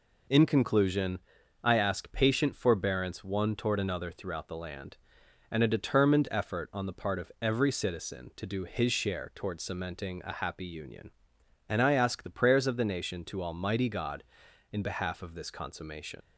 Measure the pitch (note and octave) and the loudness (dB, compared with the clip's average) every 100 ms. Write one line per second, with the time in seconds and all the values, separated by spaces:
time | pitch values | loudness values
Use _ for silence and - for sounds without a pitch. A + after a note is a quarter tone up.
0 | _ _ _ C#3 D#3 C#3+ A#2+ A2 F#2+ F#2+ | _ _ _ 6 6 4 4 4 4 2
1 | F#2 F2+ _ _ _ _ A#2 A2+ G2+ G2 | -2 -4 _ _ _ _ 2 4 4 0
2 | - - C#3 C3 D3 - B2+ G#2 G2 F#2+ | -6 2 2 4 -2 2 2 2 2 -2
3 | F#2 - F#2+ G2+ G#2+ G#2 G#2+ G2+ G2 F2+ | -4 -6 -4 0 0 0 0 0 0 -2
4 | F2 - F#2 D#2+ - E2 E2 C#2 C#2 - | -6 -8 -8 -8 -8 -10 -8 -10 -12 -16
5 | _ _ _ _ _ A2+ A2+ A2 - C#3 | _ _ _ _ _ 2 2 2 2 4
6 | C#3+ D3 - G#2+ - F2 D#2 G2 G2 - | 6 4 2 -2 -4 -6 -6 -6 -6 -4
7 | G2+ F#2 F2 - A2+ A2 C#3 - G2 E2+ | -4 -4 -6 -4 -2 2 2 2 -2 -4
8 | - C2+ B1 - G2 G2 F2+ - F2 - | -10 -12 -14 -10 -6 -6 -4 0 0 2
9 | G#2 E2 C2 - G2 E2+ - F2+ F2+ F2 | -2 -4 -8 -6 -6 -6 -6 -6 -6 -6
10 | G2 F2+ F2+ - F2+ - F2+ E2 C#2 G#1+ | -6 -6 -8 -4 -6 -6 -10 -10 -12 -14
11 | - _ _ _ _ _ - A2 C3 C#3+ | -18 _ _ _ _ _ -2 2 4 4
12 | B2 - - - B2 C3+ C3 A#2+ A2 F#2 | 2 0 -10 4 6 6 4 0 0 0
13 | - F2+ E2+ G2 E2+ E2 G2 A2+ B2 G2+ | -4 -8 -6 -4 -4 -2 0 2 0 0
14 | D2+ C#2+ - _ - _ _ G#2 F#2 - | -4 -8 -14 _ -20 _ _ -6 -4 -2
15 | F#2 F2 F2 E2 D#2 - - - D#2 D2+ | -4 -4 -10 -10 -12 -8 -10 -8 -10 -10
16 | D2 - _ | -12 -14 _